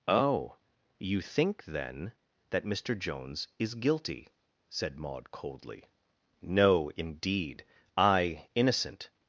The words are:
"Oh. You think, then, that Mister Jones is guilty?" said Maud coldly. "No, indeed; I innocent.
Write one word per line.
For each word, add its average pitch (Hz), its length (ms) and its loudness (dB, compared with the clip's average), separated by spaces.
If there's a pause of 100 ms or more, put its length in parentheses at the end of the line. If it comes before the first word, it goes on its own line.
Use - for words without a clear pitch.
"Oh. 107 480 2 (420)
You 98 240 -2
think, 185 440 -2
then, 76 480 -8 (360)
that - 160 -2
Mister 104 300 -4
Jones 71 520 -8 (120)
is 110 160 -4
guilty?" 120 540 -2 (380)
said 69 300 -6
Maud 69 320 -8
coldly. 62 540 -12 (580)
"No, 92 560 6
indeed; 80 680 -4 (320)
I 92 580 4
innocent. 120 540 0 (180)